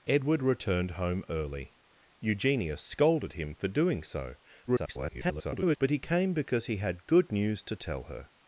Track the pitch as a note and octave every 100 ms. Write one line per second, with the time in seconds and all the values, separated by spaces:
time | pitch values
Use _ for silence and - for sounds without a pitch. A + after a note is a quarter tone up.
0 | - C#3+ C#3 D#3 C3 B2+ - F2+ F2+ F2+
1 | F2+ F#2 - E2 D2 C#2 C2+ _ _ _
2 | _ _ G#2+ G#2 C3+ C3+ E2+ D2 - -
3 | D3+ D#3+ F#2+ - D2+ D2+ G2 G#2+ F3+ G2+
4 | D#2 D#2 C2 - - - - B2 F2 B2+
5 | C3+ - F3+ D3+ - - F3 D3+ C3 C#3+
6 | - F3 F#3+ D#3+ C#3 A#2+ - G#2 G2+ F2
7 | - E3+ - G#2 G#2 G#2+ - G#2+ - C#2
8 | - B1 C2+ _